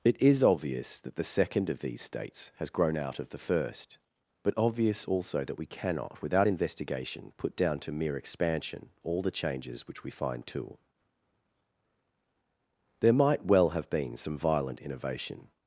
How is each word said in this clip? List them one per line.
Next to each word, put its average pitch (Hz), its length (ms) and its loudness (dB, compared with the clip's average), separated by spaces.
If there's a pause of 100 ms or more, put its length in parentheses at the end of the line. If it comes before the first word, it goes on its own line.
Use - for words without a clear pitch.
It 117 180 4
is 135 220 6
obvious 73 560 2
that - 160 -12
the 80 80 -4
second 95 460 0
of 73 100 -4
these 64 220 -6
states - 540 -10
has 78 160 -8
grown 80 260 2
out 69 220 -4
of 64 100 -10
the - 80 -12
first, 69 640 -4 (420)
but 101 160 0
obvious 113 480 0
also 87 400 -2
that - 140 -8
we 78 80 -6
cannot, - 560 -6
without 92 260 4
investigation, 78 920 -2
put - 200 -6
down 78 240 2
to - 120 -8
mere 76 240 -2
expansion - 760 -4 (120)
all 87 220 -2
the 95 80 0
changes 64 560 -6
which - 160 -14
we 69 80 -8
find; 62 340 -6
too - 320 -8 (2250)
there 117 140 8
might 139 320 4
well 92 240 8
have 82 200 -2
been 67 260 -2
some 76 220 -4
violent 73 420 0
innovation. 65 680 -8 (180)